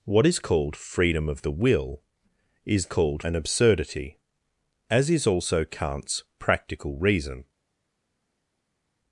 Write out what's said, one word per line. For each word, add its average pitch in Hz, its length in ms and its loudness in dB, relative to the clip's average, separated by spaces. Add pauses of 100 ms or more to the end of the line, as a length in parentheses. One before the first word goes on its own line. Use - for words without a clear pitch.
What 104 220 4
is 175 140 2
called 76 360 -2
freedom 80 540 0
of 71 140 -8
the 76 80 -2
will 76 500 0 (640)
is 95 220 0
called 73 380 0
an 85 100 -2
absurdity, 82 840 0 (720)
as 135 200 2
is 160 160 0
also 87 380 2
Kant's - 600 -6 (140)
"Practical - 600 -4
Reason." 73 480 0 (1700)